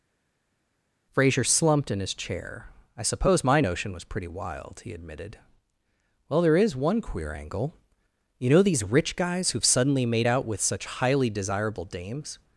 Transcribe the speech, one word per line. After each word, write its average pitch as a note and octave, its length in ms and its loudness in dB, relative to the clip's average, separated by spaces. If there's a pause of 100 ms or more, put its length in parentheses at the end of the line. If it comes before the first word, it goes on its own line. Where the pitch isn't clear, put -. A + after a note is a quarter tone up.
(1120)
Fraser C3+ 320 4
slumped D3+ 460 2
in G2+ 100 -2
his F#2+ 140 -6
chair. F#2 540 -10 (280)
"I A2 60 -12
suppose F3 420 2
my C#3 180 4
notion F#2+ 340 -2
was E2+ 100 -14
pretty F#2+ 240 -8
wild," F#2 560 -10
he G2+ 100 -12
admitted. F2 460 -14 (920)
"Well, D#3 120 2
there E3 160 6
is G3 180 4
one E3 260 0
queer D#2 320 -8
angle. E2+ 440 -6 (640)
You B2 100 0
know E3 140 8
these E3 200 4
rich A2+ 320 2
guys F3+ 360 -2
who've G#2+ 140 -2
suddenly C3 420 4
made A#2 200 2
out A#2+ 200 2
with A2 160 -6
such - 260 -2
highly B2+ 420 0
desirable G2+ 560 -4
dames? F#2+ 540 -10 (180)